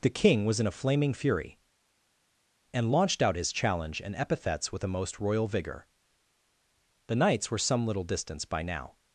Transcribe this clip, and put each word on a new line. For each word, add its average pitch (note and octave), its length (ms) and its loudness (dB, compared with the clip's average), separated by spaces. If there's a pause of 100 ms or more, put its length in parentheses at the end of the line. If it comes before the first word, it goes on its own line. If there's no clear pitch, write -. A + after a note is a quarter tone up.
The B2+ 60 4
king A#2+ 360 4
was A2 140 2
in A2 60 2
a G2 80 0
flaming C#3+ 400 2
fury, F2+ 480 -2 (1120)
and A#2 180 0
launched E3+ 320 4
out F#2+ 140 4
his F2 160 -2
challenge E2+ 480 -2
and G2 160 -8
epithets - 560 -2
with - 100 -6
a G2 60 -2
most F#2 320 -4
royal G#2+ 260 0
vigor. F#2+ 400 -4 (1200)
The A2+ 80 -2
knights C#3+ 340 2
were G#2+ 100 -2
some A#2+ 280 0
little G2 160 -2
distance E2+ 420 -6
by D#2+ 180 -4
now. E2 340 -6 (180)